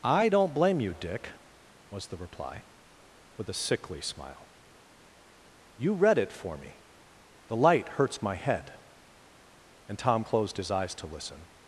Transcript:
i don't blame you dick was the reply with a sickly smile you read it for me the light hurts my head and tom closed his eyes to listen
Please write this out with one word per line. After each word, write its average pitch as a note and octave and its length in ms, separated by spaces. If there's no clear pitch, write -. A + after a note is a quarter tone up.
i F#3 260
don't G3 240
blame E3 280
you F#2 180
dick F2 300
was G2+ 160
the F#2 100
reply D2+ 460
with G#2 120
a F#2+ 120
sickly - 400
smile - 460
you D#3+ 160
read G3+ 240
it G2+ 140
for E2 260
me - 200
the A2+ 80
light C#3 340
hurts - 320
my G2+ 120
head - 460
and G2 120
tom A2+ 240
closed A2 360
his F#2+ 140
eyes F#2+ 260
to F2 120
listen D2+ 400